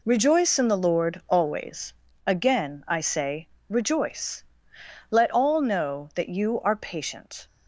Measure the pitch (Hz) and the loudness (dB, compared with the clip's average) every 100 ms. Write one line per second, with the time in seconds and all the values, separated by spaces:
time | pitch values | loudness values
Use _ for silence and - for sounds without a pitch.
0 | 214 240 254 339 349 - 240 196 180 165 | 2 4 6 4 4 2 2 2 2 2
1 | 170 170 - 180 151 - - - - - | 0 -4 0 2 2 -4 -10 -14 -16 -16
2 | _ _ - 185 254 247 147 147 - 165 | _ _ -4 0 2 2 -2 -8 -6 -4
3 | 151 160 139 151 165 - _ 220 220 311 | -2 -2 -4 -6 -12 -20 _ -4 0 -2
4 | 202 - - - - _ _ - - - | -2 -6 -12 -12 -18 _ _ -20 -20 -20
5 | - 220 233 233 285 311 262 190 147 143 | 0 2 4 2 2 2 2 0 -2 -4
6 | 147 - - 180 214 233 - 214 - 165 | -6 -6 -4 -2 -2 0 0 -2 -6 -8
7 | - - - - - _ | -8 -12 -16 -20 -20 _